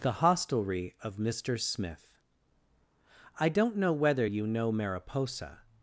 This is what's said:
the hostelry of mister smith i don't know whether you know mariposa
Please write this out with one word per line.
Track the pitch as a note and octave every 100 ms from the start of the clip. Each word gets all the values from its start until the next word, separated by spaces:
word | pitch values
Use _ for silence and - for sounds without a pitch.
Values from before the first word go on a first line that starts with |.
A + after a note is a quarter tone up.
the | C3 G#2+
hostelry | E3 F3+ - B2 G2 F#2 F2+ _
of | A2 G2
mister | A2 A2+ - A#2
smith | - - F2+ D#2+ - _ _ _ _ _ _ _ _ _ _ - - -
i | D#3+
don't | F3+ A#3 G3+
know | F#3+
whether | D3+ D3 C3+
you | G#2+ G#2 G#2+
know | A2+ A2+
mariposa | A2 G#2 F2+ - C3+ C3 - C#2+ D2+ - _